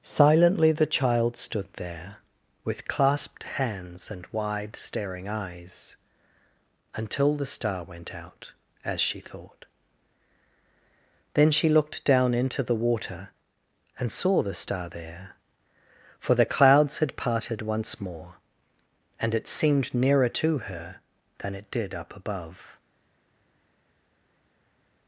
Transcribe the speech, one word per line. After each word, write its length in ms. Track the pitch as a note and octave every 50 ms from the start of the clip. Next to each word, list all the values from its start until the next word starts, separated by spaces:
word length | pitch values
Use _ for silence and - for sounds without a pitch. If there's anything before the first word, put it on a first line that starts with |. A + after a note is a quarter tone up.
| _
Silently 680 | - - - C#3+ C#3+ D#3 E3 F3 F3 F#3+ - D#3+ D#3+
the 160 | D#3 D#3 D#3
child 500 | - - - C#3 B2 A#2+ A#2+ A#2 A#2+ A#2
stood 340 | - - - - G#2+ F#2 - -
there, 440 | - F2+ F2 E2+ E2 D#2+ F#2+ G2 - _ _ _ _ _ _ _ _ _
with 220 | A#2 - - -
clasped 560 | - - - C#3 C3+ C#3+ C#3+ - - _ - -
hands 640 | - - - C3+ A#2 G#2 F#2+ F2+ F2+ F2 - - -
and 160 | G2+ F2+ F2 -
wide, 440 | - G#2+ G#2+ G#2+ G#2+ G#2 G#2 G#2 -
staring 520 | - - - - A#2 G#2 F#2+ F#2 F2+ F#2
eyes, 680 | G2+ G#2+ G#2+ G2 F2+ F2 F2 F2 F#2 - - - - - _ _ _ _ _ _ _ _ _ _ _ _ _ _ _ _ _ _ _ -
until 400 | - A2+ G#2 - - C#3 D3 D3+
the 100 | C#3+ C#3+
star 380 | - - - - G#2+ F#2+ F2+ E2+
went 320 | F2 F2 E2+ E2+ - -
out, 360 | E2+ E2+ F2+ _ _ - - - _ _ _ _ _ -
as 160 | G#2 F#2+ F2+
she 200 | - - - -
thought. 460 | - - - F#2+ E2+ - _ _ - _ _ _ _ _ _ _ _ _ _ _ _ _ _ _ _ _ _ _ _ _ _ _ _ _ _ _ _ _ _ _ _ _ _
Then 160 | D3 D3+ D#3+
she 180 | D3 - - D#3
looked 340 | D3+ D#3 D3 - - - _
down 300 | - C3+ B2+ B2+ B2 A#2+
into 300 | A#2+ B2+ C3 - - B2
the 120 | - A#2+
water, 540 | A2 A#2 A#2+ A#2+ A2 - - F2+ E2+ G2 - _ _ _ _ _ _ _ _ _ _ _ _ _ -
and 120 | B2 A2+
saw 300 | - - - F#3 G3 E3+
the 140 | A2+ G2+ F#2
star 340 | - - - G2+ F#2 F2 F2
there, 460 | F2 E2+ E2 E2 E2 F2 F#2+ F#2 - _ _ _ _ _ _ _ _ _ _ _ _ _ - - -
for 160 | _ - - B2+
the 120 | A2+ A#2+
clouds 520 | - - - C#3+ C3+ C#3 D3 D3+ C#3+ -
had 180 | - D#3 A#2 -
parted 460 | - - B2+ A#2 A2+ - - A#2 G#2+
once 400 | A2 G#2+ G#2+ A2 A2 - - -
more, 360 | G2+ F#2 E2+ D#2+ E2 F2 F2 _ _ _ _ _ _ _ _ _ _ _ _ _ _ _ _ _
and 160 | - A2+ A2
it 120 | A2 -
seemed 460 | - - - - D3+ C#3+ C#3 B2 - -
nearer 360 | A#2+ B2 C3+ C#3+ C#3 B2+ A#2
to 300 | - - - E3 D#3+ C3
her 420 | - - F#2 E2+ E2 F2+ F#2+ - _ _ _ _ _ _ _
than 160 | _ - G2+ G2
it 160 | G2 G2+ _
did 240 | - B2 G#2+ F#2 -
up 220 | F2 E2+ _ -
above. 600 | G2 - G#2+ G2+ F#2 E2+ D#2+ F2+ - - - - _ _ _ _ _ _ _ _ _ _ _ _ _ _ _ _ _ _ _ _ _ _ _ _ _ _ _ _ _ _ _ _ _ _ _ _ _ _ _ _ _ _ _ _ _ _